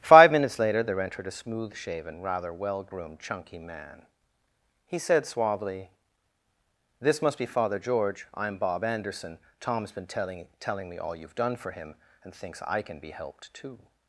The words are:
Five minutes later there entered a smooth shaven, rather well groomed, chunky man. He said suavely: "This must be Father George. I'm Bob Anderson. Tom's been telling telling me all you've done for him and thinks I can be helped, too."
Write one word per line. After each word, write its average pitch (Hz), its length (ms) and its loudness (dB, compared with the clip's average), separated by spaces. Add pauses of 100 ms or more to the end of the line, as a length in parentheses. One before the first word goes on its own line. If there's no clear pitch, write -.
Five 160 320 12
minutes 143 260 2
later 110 240 2
there 98 180 -2
entered 95 280 -6
a 92 40 -8
smooth 113 440 -8
shaven, 82 460 -8
rather 90 320 -4
well 98 280 -4
groomed, 85 380 -12
chunky 90 380 -10
man. 80 460 -16 (840)
He 175 120 -8
said 160 280 2
suavely: 101 640 -4 (1120)
"This 151 200 2
must 147 160 0
be 123 80 -2
Father 107 320 0
George. 104 560 -2
I'm 104 220 -6
Bob 92 260 -2
Anderson. 104 560 -6 (220)
Tom's 113 320 -4
been 95 140 -10
telling 92 420 -8 (100)
telling 98 300 -6
me 87 100 -12
all 85 180 -8
you've 80 200 -16
done 120 220 -2
for 92 140 -10
him 78 240 -14 (280)
and 92 100 -16
thinks - 320 -14
I 104 160 -2
can 80 180 -12
be 78 100 -14
helped, - 420 -14
too." 131 260 -16 (320)